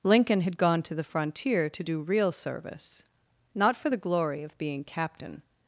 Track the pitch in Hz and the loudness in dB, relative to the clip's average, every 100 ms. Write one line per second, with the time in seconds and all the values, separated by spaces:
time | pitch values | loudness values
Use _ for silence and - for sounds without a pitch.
0 | 190 226 240 202 180 175 175 165 - 160 | 6 6 6 2 2 2 2 2 -2 -6
1 | 151 160 151 - 269 208 156 - 165 160 | -4 -2 -2 -2 0 0 0 -4 -4 -4
2 | 156 214 196 - - 127 - - - - | 0 2 2 -2 -8 -8 -10 -12 -12 -14
3 | - _ _ _ _ 202 208 247 302 247 | -20 _ _ _ _ 0 0 2 -2 -2
4 | 180 175 156 147 151 _ 151 139 143 - | 0 0 0 -4 -10 _ -6 -6 -6 -6
5 | 160 - 160 151 _ _ | -6 -6 -14 -14 _ _